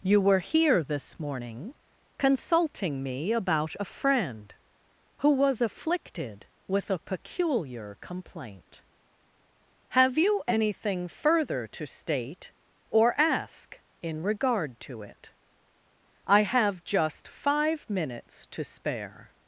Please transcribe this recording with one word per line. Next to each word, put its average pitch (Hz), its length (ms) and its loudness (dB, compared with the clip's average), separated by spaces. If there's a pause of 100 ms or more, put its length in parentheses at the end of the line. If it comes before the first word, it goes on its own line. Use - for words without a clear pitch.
You 202 160 6
were 196 200 6
here 294 440 4
this - 360 -4
morning 135 560 -6 (420)
consulting 269 840 2
me 139 280 -2
about 170 460 0
a 202 60 -4
friend 156 680 -2 (640)
who 294 120 4
was 277 300 2
afflicted 196 840 -4 (200)
with 190 240 -2
a 185 80 0
peculiar 143 1000 -4
complaint. 131 840 -10 (1080)
Have 254 260 4
you 392 320 2
anything 202 580 0
further 214 600 0
to - 200 -8
state - 680 -6 (340)
or 226 320 4
ask 269 600 -2 (200)
in 160 220 -4
regard 202 580 -2
to 113 220 -10
it. - 320 -16 (920)
I 208 180 6
have 202 420 0
just 160 420 0
five 302 640 -2
minutes 151 640 -6
to 160 120 -6
spare." 110 720 -8 (120)